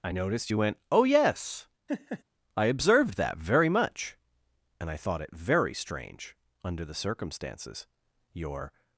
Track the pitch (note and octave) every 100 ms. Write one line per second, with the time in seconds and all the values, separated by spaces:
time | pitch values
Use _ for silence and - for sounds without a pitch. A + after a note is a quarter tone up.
0 | F2+ F2+ F#2+ A#2 - G#2+ G#2+ - _ F#3
1 | C4 D4 C4 - - - - _ _ D4
2 | - G#3+ _ _ _ - A2 C3 D3+ A#3+
3 | A#3+ - D#2 A#1+ D#2+ C#3 D#3+ G3 - -
4 | - - _ _ _ _ _ _ E2 D2+
5 | - E2 D2+ D#2+ E2+ D#3+ F#2+ - - C#2+
6 | G#1 - - - _ _ F#2 E2+ D#2 D#2
7 | G2 A2+ E2 - C2+ G#1 A#1 - - _
8 | _ _ _ F2 D#2 C#2 - _ _